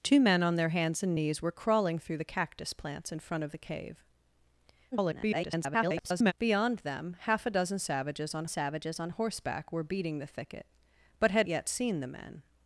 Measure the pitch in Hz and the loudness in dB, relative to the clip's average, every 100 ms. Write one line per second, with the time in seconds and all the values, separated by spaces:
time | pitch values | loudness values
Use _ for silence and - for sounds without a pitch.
0 | - 285 233 180 175 170 165 175 165 165 | 6 6 8 6 4 2 0 0 0 0
1 | 190 165 151 151 165 - - 220 185 165 | -2 0 0 -2 -4 -4 2 2 2 -2
2 | - 160 160 - 165 - - - 151 147 | -6 -6 -4 -4 -4 -6 -12 -8 -10 -10
3 | - 160 - 165 151 156 - 156 - 165 | -10 -12 -6 -6 -6 -8 -10 -10 -10 -16
4 | _ _ _ _ _ _ _ _ _ 233 | _ _ _ _ _ _ _ _ _ -2
5 | 180 156 214 196 180 165 165 226 180 170 | -2 0 0 0 0 0 4 6 6 2
6 | - 175 208 - 233 202 233 233 147 135 | 0 4 4 4 4 4 4 0 -4 -4
7 | 170 180 - 220 240 196 180 196 - 139 | -6 -6 0 0 2 2 2 -2 -2 -2
8 | 139 147 151 160 160 - 143 151 160 165 | -2 -4 -6 -6 -4 -4 -2 -2 -6 -6
9 | 170 175 226 - 127 - - 165 156 196 | -6 -2 -4 -2 -6 -8 -6 -6 -2 -4
10 | 165 151 143 - 127 - - _ _ _ | -2 -4 -8 -12 -12 -14 -18 _ _ _
11 | _ _ 214 208 202 160 - - 247 170 | _ _ 4 4 2 0 -4 -4 -2 -2
12 | 131 143 - 156 _ _ | -4 -10 -16 -18 _ _